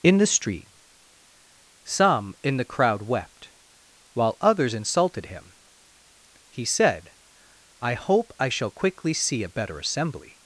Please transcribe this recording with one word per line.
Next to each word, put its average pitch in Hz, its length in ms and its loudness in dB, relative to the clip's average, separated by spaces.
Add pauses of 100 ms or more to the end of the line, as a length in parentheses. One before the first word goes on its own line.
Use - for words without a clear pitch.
In 185 140 8
the 202 80 6
street - 420 -2 (1160)
some 117 600 2
in 135 140 0
the 127 80 -2
crowd 113 360 2
wept, 107 500 -6 (640)
while 113 260 0
others 170 340 2
insulted 170 540 -2
him. 92 260 -16 (960)
He 120 160 -10
said, 98 460 0 (680)
"I 120 120 -4
hope 196 460 0
I 135 100 0
shall 113 220 -4
quickly 185 420 -2
see 123 300 -2
a 87 60 -6
better 82 300 -6
assembly." 98 680 -6